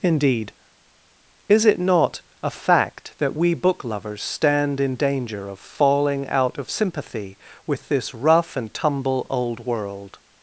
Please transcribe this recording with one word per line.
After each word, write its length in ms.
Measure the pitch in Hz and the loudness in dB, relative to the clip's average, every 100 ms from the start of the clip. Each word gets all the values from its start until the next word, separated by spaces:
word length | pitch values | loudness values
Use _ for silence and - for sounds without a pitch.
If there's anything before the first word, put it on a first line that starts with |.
Indeed, 520 | 180 160 139 120 107 _ _ _ _ _ _ _ _ _ - | 2 2 2 0 -4 _ _ _ _ _ _ _ _ _ 2
is 180 | 214 | 4
it 140 | 220 180 | 4 2
not 420 | 180 175 139 - _ _ | 2 4 2 -2 _ _
a 80 | 147 | -8
fact 640 | - - 165 104 - - _ | -4 4 4 4 -6 -20 _
that 180 | 143 | -4
we 180 | 151 175 | 0 0
book 300 | 151 180 180 | 2 0 0
lovers 400 | 123 104 104 104 | -6 -6 -6 -8
stand 560 | - - 151 147 143 139 | -10 0 2 4 0 0
in 160 | 139 | -2
danger 540 | 127 143 139 117 104 98 | 0 -2 -2 -4 -6 -8
of 100 | 98 | -12
falling 680 | - - 139 143 147 139 135 | -16 0 2 4 0 -2 -2
out 280 | 139 127 - | 0 0 -2
of 120 | 123 | -8
sympathy 680 | - 196 156 - 113 98 95 - - - | -2 -2 -2 -8 -8 -8 -14 -20 -14 -4
with 220 | 139 - | -4 0
this 260 | 139 - | -2 -2
rough 400 | 110 143 165 165 | -2 2 2 2
and 180 | 135 110 | -6 -6
tumble 540 | - 151 143 131 131 - | -2 -2 0 -2 -2 -2
old 360 | 127 120 110 | -2 -2 -4
world 540 | 113 117 101 98 98 - _ _ | -4 -4 -4 -8 -14 -20 _ _